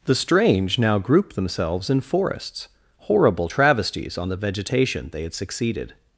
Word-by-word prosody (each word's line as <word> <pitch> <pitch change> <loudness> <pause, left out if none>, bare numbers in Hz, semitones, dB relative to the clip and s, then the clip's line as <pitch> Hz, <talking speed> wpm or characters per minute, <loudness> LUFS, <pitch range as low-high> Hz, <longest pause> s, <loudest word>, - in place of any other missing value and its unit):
The 135 - +3
strange 125 - +3
now 110 -3 +3
grouped 160 - +2
themselves 90 -1 -3
in 135 0 +2
forests, 175 +8 -4 0.3
horrible 85 -1 +2
travesties - - +1
on 90 +1 -5
the 95 - -5
vegetation 105 +6 -2
they 80 - -9
had 80 0 -9
succeeded. 110 +5 -5
105 Hz, 145 wpm, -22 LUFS, 90-130 Hz, 0.3 s, The